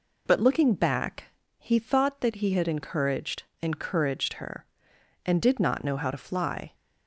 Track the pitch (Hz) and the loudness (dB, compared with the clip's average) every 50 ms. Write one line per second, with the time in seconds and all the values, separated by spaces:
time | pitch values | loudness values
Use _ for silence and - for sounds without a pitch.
0 | _ _ _ _ _ - 269 - 208 254 277 - 311 254 202 - 185 147 131 123 | _ _ _ _ _ 2 2 4 4 2 4 4 4 4 4 2 2 0 0 0
1 | - - - - - - _ _ _ _ _ _ _ - 233 233 - - - 262 | -2 -6 -8 -14 -20 -20 _ _ _ _ _ _ _ 0 0 0 0 0 0 2
2 | 269 285 277 _ - 233 220 196 208 196 190 185 170 165 156 151 - - - 160 | 2 0 -2 _ -2 -2 -2 0 -2 0 2 2 0 0 -2 -4 -4 -4 -2 0
3 | 139 139 135 131 139 - - - - _ _ _ - 160 156 - - - - 165 | 0 0 0 -2 -4 -8 -10 -10 -12 _ _ _ -4 -4 -4 -4 -6 -2 0 0
4 | 151 139 135 - - - - - - 50 50 - - _ _ _ _ _ _ _ | 0 0 0 -2 -4 -6 -6 -8 -10 -10 -10 -12 -16 _ _ _ _ _ _ _
5 | _ _ _ _ _ - 180 170 156 240 262 - 185 131 - - - 143 139 139 | _ _ _ _ _ 0 0 4 4 2 4 4 2 2 2 0 -2 -2 -2 -2
6 | 156 135 131 - - - 175 180 175 - - - - - _ _ _ _ _ _ | -2 -4 -4 -6 -8 -6 -4 -4 -2 -4 -4 -6 -10 -12 _ _ _ _ _ _
7 | _ | _